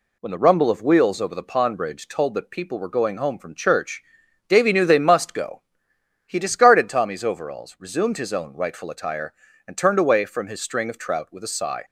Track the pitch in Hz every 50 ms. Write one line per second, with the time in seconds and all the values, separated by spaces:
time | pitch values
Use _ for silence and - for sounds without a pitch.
0 | _ _ _ _ - 110 92 87 113 165 190 170 147 120 104 - 107 139 165 165
1 | 131 104 95 - 107 87 87 90 - - - 131 123 120 110 87 85 78 73 71
2 | - _ - - 147 139 110 101 - _ - - 175 180 131 104 95 90 - 123
3 | 113 110 98 104 135 147 120 95 - 85 78 - - 190 160 101 - - - -
4 | _ _ _ _ _ _ _ _ _ _ 185 220 240 220 190 190 185 165 160 143
5 | 143 165 175 160 - - _ - - - - _ _ _ _ _ _ _ _ _
6 | _ _ _ _ _ _ - 180 190 190 - - 240 240 233 175 123 101 - 127
7 | 113 101 98 90 117 113 95 82 80 73 67 62 58 - - _ 92 90 98 151
8 | 202 240 220 - 127 98 104 92 82 73 69 76 90 85 - - 92 82 - -
9 | - 82 78 76 76 76 _ _ _ _ _ _ _ - 95 - - 190 202 196
10 | 175 139 117 107 104 - - 123 104 98 110 - - - - 120 113 113 117 _
11 | - - 87 78 78 _ - 92 104 110 - - 92 73 65 60 - _